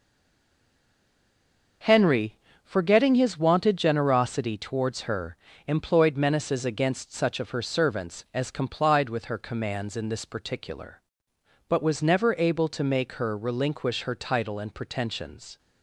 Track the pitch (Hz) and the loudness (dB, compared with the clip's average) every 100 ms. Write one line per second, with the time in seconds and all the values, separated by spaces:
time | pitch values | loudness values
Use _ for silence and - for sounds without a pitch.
0 | _ _ _ _ _ _ _ _ _ _ | _ _ _ _ _ _ _ _ _ _
1 | _ _ _ _ _ _ _ _ - 220 | _ _ _ _ _ _ _ _ 6 6
2 | 185 123 107 _ _ _ _ 190 170 214 | 8 4 0 _ _ _ _ -2 4 6
3 | 269 247 254 147 160 180 214 185 160 151 | 6 4 2 2 4 4 2 2 2 2
4 | 143 127 123 - 117 107 - 135 127 - | 4 2 2 -2 -4 -6 -6 -2 -2 -4
5 | - 101 85 - _ - - 151 - 165 | -4 -4 -6 -12 _ -16 -4 -4 2 4
6 | 160 139 143 151 - 131 127 107 131 127 | 4 2 0 0 -2 -2 -2 -2 -2 -2
7 | - - 131 - 123 123 - - 156 104 | -10 -4 -4 -2 -6 -6 -4 0 0 0
8 | 87 - - 123 127 - 135 - 156 147 | -8 -14 -8 -6 -6 -6 -6 0 2 2
9 | 131 113 - 113 - 117 107 101 101 113 | 0 -6 -6 -8 -6 -6 -4 -4 -6 -6
10 | 110 110 - 110 - 127 - 71 - - | -6 -6 -8 -12 -8 -10 -10 -12 -14 -20
11 | _ _ _ _ _ _ _ 165 151 147 | _ _ _ _ _ _ _ 0 0 0
12 | 156 190 233 196 170 165 160 - 139 135 | 2 2 2 2 0 0 -2 -2 0 0
13 | 127 - 117 107 117 120 143 147 127 - | -2 -4 -4 -2 -4 -2 -2 -2 -4 -4
14 | - 120 - 127 107 104 107 - 113 - | -6 -8 -2 -2 -2 -6 -8 -10 -8 -6
15 | 117 - 73 76 - - _ _ | -6 -6 -12 -14 -20 -20 _ _